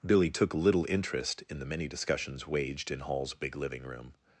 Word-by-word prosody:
Billy 95 -6 +6
took - - +2
little 90 +1 +5
interest 95 0 0
in 75 - -8
the 65 - -7
many 80 +2 -3
discussions 65 -2 -2
waged 70 0 -1
in - - -4
Hall's 65 -1 -3
big - - -5
living 65 0 -5
room. 60 -1 -12
75 Hz, 190 wpm, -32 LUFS, 65-85 Hz, -, Billy